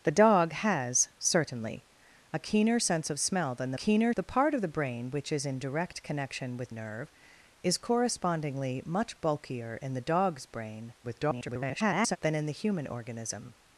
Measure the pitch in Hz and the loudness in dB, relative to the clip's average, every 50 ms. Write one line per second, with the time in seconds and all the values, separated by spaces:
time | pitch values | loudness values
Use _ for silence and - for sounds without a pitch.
0 | _ 170 151 202 214 226 214 180 165 165 151 - - 220 190 143 123 120 127 - | _ 4 8 8 8 10 8 6 4 2 0 -2 0 0 0 0 0 0 2 2
1 | - - - _ - - - 175 143 - 131 117 110 110 - - - - - - | 0 0 -2 _ 0 2 4 4 2 2 -4 -6 -6 -6 -8 -10 -14 -20 -20 -20
2 | - - - - - - - 156 - - - 214 214 226 233 233 - - 180 160 | -20 -20 -20 -20 -12 -8 -8 -6 -4 0 2 4 4 4 2 2 2 2 0 0
3 | 156 - 151 139 - - 190 185 165 135 123 - 127 131 131 127 - 208 214 214 | 0 -4 -2 -2 -2 0 0 0 0 -2 -2 -4 -4 -4 -4 -2 2 4 4 4
4 | 226 240 240 - 180 - - 254 277 311 294 254 196 165 147 156 147 131 120 117 | 4 4 2 0 -2 0 2 2 4 4 2 2 0 -2 0 -2 -2 -2 -2 -4
5 | 120 127 135 147 - - 156 143 135 143 131 131 135 135 131 156 180 175 - - | -6 -4 -4 -4 -2 -2 -2 -2 -2 -2 -4 -4 -4 -4 -2 -2 -4 -4 -6 -14
6 | - - 156 143 139 131 - - 135 127 123 123 131 - 117 113 110 110 107 113 | -8 -4 -4 -4 -4 -4 -6 -6 -6 -6 -4 -6 -6 -8 -8 -8 -8 -8 -8 -8
7 | 143 - - - - - - - - - _ _ - 180 175 - - - 233 240 | -10 -12 -14 -20 -20 -20 -20 -20 -20 -20 _ _ 0 0 0 0 0 0 2 4
8 | 247 233 - - - 180 170 160 151 147 131 135 135 131 127 131 - 151 165 196 | 4 2 0 0 0 0 0 0 -2 -2 -2 -2 -2 -2 -2 -4 -4 -2 -2 -2
9 | 233 - - - - 160 151 143 - - 135 120 117 117 113 - - 135 131 127 | -2 -2 -6 -2 0 0 0 0 -2 -8 -6 -6 -6 -6 -8 -6 -6 -4 -4 -4
10 | 120 - 160 180 196 190 156 131 - - - 117 110 107 110 110 113 117 117 _ | 0 2 2 4 4 2 0 -4 -12 -10 -10 -8 -8 -8 -10 -10 -12 -14 -16 _
11 | - 120 117 - - 147 143 120 - 120 123 123 135 135 - - 220 208 170 180 | -10 -10 -6 -2 -2 -2 -2 -2 -4 -6 -4 -4 -4 -4 -2 0 0 2 2 2
12 | 226 233 185 - - 156 156 156 151 151 147 - - 214 202 170 135 - - 120 | 2 0 0 0 0 0 0 2 -2 -2 -4 -2 -2 0 0 0 -2 -4 -6 -8
13 | 113 127 117 113 113 - - 104 123 123 113 _ _ _ _ | -8 -8 -8 -8 -6 -8 -8 -8 -10 -14 -18 _ _ _ _